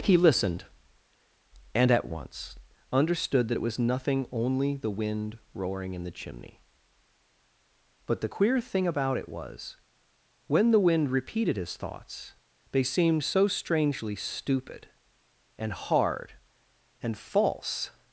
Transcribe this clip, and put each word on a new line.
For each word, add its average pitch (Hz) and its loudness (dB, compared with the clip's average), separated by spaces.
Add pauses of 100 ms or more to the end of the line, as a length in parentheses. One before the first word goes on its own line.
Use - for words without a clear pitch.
He 185 6
listened, 117 4 (1080)
and 123 6
at - 2
once - -10 (340)
understood 139 2
that 110 0
it 76 0
was 113 -2
nothing 131 0
only 131 -2
the 117 -4
wind 107 -4 (140)
roaring 95 -4
in 90 -6
the 90 -6
chimney. - -14 (1400)
But 117 -2
the 110 -4
queer 233 2
thing 190 -2
about 135 -2
it - -6
was, 73 -12 (720)
when 208 4
the 220 6
wind 165 4
repeated 131 0
his 90 -6
thoughts, - -12 (380)
they 135 2
seemed 160 2
so 196 2
strangely 147 0
stupid - -4 (680)
and 110 -4
hard 87 0 (680)
and 113 -4
false! - -2 (220)